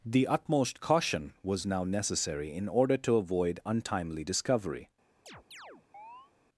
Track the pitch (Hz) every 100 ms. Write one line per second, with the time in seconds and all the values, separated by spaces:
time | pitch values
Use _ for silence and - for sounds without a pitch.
0 | 117 127 131 151 - 147 123 - - 160
1 | - 80 73 - 92 95 98 95 92 101
2 | 101 92 - 73 76 80 101 117 131 135
3 | 131 113 87 92 87 87 101 113 - 98
4 | 85 80 78 92 - 123 95 64 - _
5 | _ _ - - _ - 807 440 _ 807
6 | 880 960 1077 _ _